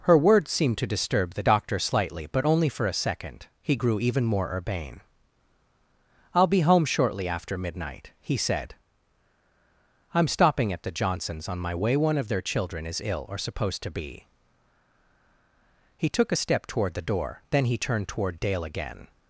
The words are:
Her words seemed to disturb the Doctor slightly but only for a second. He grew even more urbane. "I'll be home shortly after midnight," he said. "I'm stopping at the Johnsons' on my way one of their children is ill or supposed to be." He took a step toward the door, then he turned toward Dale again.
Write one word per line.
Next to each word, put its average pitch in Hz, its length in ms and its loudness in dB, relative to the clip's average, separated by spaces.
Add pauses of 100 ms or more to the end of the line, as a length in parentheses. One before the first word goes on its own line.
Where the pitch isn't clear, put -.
Her 175 120 8
words 180 340 6
seemed 127 280 0
to 120 80 -2
disturb 95 480 -2
the 101 80 -4
Doctor 104 360 2
slightly 87 500 -2
but 131 180 -2
only 160 240 4
for 120 180 -2
a 90 60 -2
second. - 540 -6 (140)
He 151 140 0
grew 113 260 2
even 120 260 0
more 95 300 0
urbane. 90 460 -6 (1300)
"I'll 180 100 8
be 180 140 2
home 170 260 6
shortly 98 420 0
after 87 300 -4
midnight," 82 640 -8
he - 180 -2
said. - 380 -2 (1400)
"I'm 170 140 4
stopping 139 440 2
at 87 120 -8
the 92 80 -4
Johnsons' 90 560 -4
on 90 100 -4
my 87 160 -4
way 107 220 0
one 156 200 2
of 127 120 -2
their 101 140 -2
children 87 440 -4
is 82 160 -6
ill 82 260 -4
or 98 120 -8
supposed - 420 -4
to - 80 -6
be." 78 380 -10 (1700)
He 156 140 0
took - 220 0
a 170 40 0
step - 320 -2
toward 98 260 -2
the 95 80 -6
door, 82 500 -4
then 139 140 2
he 117 140 0
turned 107 280 -2
toward 92 320 -4
Dale 95 260 -2
again. 73 440 -10 (220)